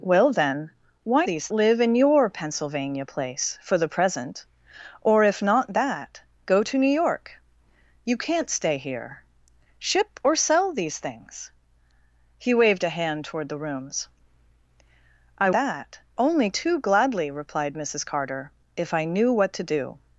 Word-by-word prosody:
"Well, 190 Hz, +9 st, +5 dB
then, 150 Hz, -, -1 dB, 0.3 s
why 275 Hz, +9 st, +3 dB
these 160 Hz, -, -3 dB
live 220 Hz, +2 st, +4 dB
in 235 Hz, -1 st, +3 dB
your 275 Hz, -1 st, +6 dB
Pennsylvania 145 Hz, -5 st, -5 dB
place 130 Hz, 0 st, -4 dB
for 185 Hz, -, +1 dB
the 165 Hz, -, +1 dB
present, 175 Hz, -5 st, -2 dB, 0.6 s
or, 215 Hz, -1 st, +5 dB
if 205 Hz, -1 st, +3 dB
not 205 Hz, +1 st, +2 dB
that, 245 Hz, +6 st, -2 dB, 0.2 s
go 195 Hz, +3 st, +3 dB
to 270 Hz, -, -2 dB
New 270 Hz, +1 st, +4 dB
York? 325 Hz, +3 st, 0 dB, 0.7 s
You 245 Hz, +1 st, 0 dB
can't 325 Hz, +5 st, -2 dB
stay 155 Hz, -6 st, 0 dB
here. 130 Hz, -, -10 dB, 0.6 s
Ship 405 Hz, +4 st, 0 dB
or 285 Hz, +4 st, +5 dB
sell 345 Hz, +5 st, +3 dB
these 160 Hz, -, -4 dB
things." -, -, -12 dB, 0.8 s
He 245 Hz, -, -1 dB
waved 215 Hz, -6 st, +5 dB
a 175 Hz, -, +2 dB
hand 160 Hz, -3 st, -4 dB
toward 155 Hz, -3 st, -7 dB
the 150 Hz, 0 st, -8 dB
rooms. 140 Hz, -, -6 dB, 1.3 s
"I -, -, +4 dB
that -, -, -2 dB, 0.2 s
only 265 Hz, -4 st, +2 dB
too 335 Hz, -, 0 dB
gladly," 200 Hz, -, +2 dB
replied 145 Hz, 0 st, -5 dB
Missus 145 Hz, -2 st, -5 dB
Carter, 135 Hz, 0 st, -6 dB, 0.3 s
"if 170 Hz, -1 st, -5 dB
I 160 Hz, -1 st, +1 dB
knew 215 Hz, +10 st, +2 dB
what 200 Hz, -4 st, +2 dB
to 195 Hz, -, -6 dB
do." 155 Hz, -3 st, -4 dB
185 Hz, 150 wpm, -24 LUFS, 150-245 Hz, 1.3 s, your